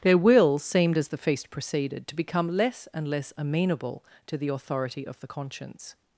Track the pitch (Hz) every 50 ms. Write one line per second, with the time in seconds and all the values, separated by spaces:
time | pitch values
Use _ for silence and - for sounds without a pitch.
0 | - 185 185 180 170 226 247 247 185 147 139 147 - - - 185 170 170 165 160
1 | 139 - - 135 - 165 143 131 - _ - 151 - - - 147 143 135 139 135
2 | - - 147 160 160 - - 180 170 165 175 190 220 254 240 - - - - 160
3 | 156 143 147 143 135 - - - 147 143 147 165 185 185 170 120 - 123 131 135
4 | _ _ - _ _ - 165 139 147 143 139 131 - - 147 135 131 123 - 143
5 | 135 - 135 _ - - - 147 139 135 - - 135 - - - - - - _
6 | _ _ _